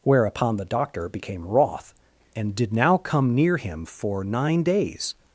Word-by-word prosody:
Whereupon 120 Hz, -3 st, +3 dB
the 100 Hz, -, -6 dB
doctor -, -, -3 dB
became 95 Hz, -4 st, -9 dB
wroth, -, -, +1 dB, 0.4 s
and 105 Hz, -2 st, -4 dB
did 115 Hz, -1 st, -1 dB
now 160 Hz, +11 st, +5 dB
come 140 Hz, -8 st, +1 dB
near 165 Hz, +6 st, +4 dB
him 85 Hz, -, -9 dB
for 100 Hz, +3 st, -5 dB
nine 145 Hz, +11 st, +1 dB
days. 180 Hz, +4 st, 0 dB
120 Hz, 155 wpm, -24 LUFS, 100-155 Hz, 0.4 s, now